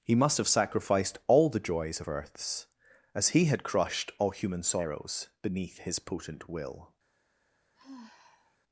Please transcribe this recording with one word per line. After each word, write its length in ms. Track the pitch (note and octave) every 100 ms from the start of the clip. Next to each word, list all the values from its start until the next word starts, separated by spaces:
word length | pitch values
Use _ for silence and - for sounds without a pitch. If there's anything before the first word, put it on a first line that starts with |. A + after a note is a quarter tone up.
He 120 | -
must 220 | A#2 D3 -
have 100 | G#2+
sacrificed 720 | - G2+ G#2 - G2 F#2+ - -
all 220 | C3+ D#3+
the 100 | A2
joys 420 | - E2 D#2+ E2
of 80 | E2+
earths, 600 | D2 D2+ - - - - _ _ _ _
as 160 | G#2 -
he 160 | D#3 E3+
had 180 | A#2+
crushed 480 | - G2+ E2+ - - -
all 120 | G2+
human 340 | - G2+ F2+
sorrows 680 | - F#2+ E2 D2 - - - _
beneath 380 | G#2+ F#2+ F2 -
his 200 | - E2+
potent 480 | - F2 - D2+ -
will. 460 | E2 C#2 - - _ _ _ _ _ _ _ _ _ C4+ C4 A3+ - _ _ _ _ _